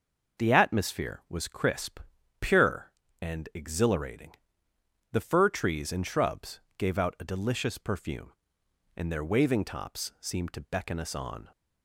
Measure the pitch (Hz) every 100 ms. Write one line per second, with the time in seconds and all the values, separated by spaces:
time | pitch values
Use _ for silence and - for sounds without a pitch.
0 | _ _ _ - 113 139 202 110 - -
1 | 65 50 _ 85 - - 131 - - -
2 | - _ _ _ - 190 101 - - _
3 | _ _ 85 82 76 85 76 80 117 90
4 | 69 58 - - _ _ _ _ _ _
5 | _ 113 - 170 202 - 98 78 71 90
6 | 90 156 87 52 - - _ - 95 92
7 | 90 - 87 92 107 123 123 - - 98
8 | - 64 - _ _ _ _ _ _ -
9 | 85 82 78 110 147 120 95 67 - -
10 | - _ - 95 87 - 73 92 - 85
11 | 82 73 64 57 53 _ _ _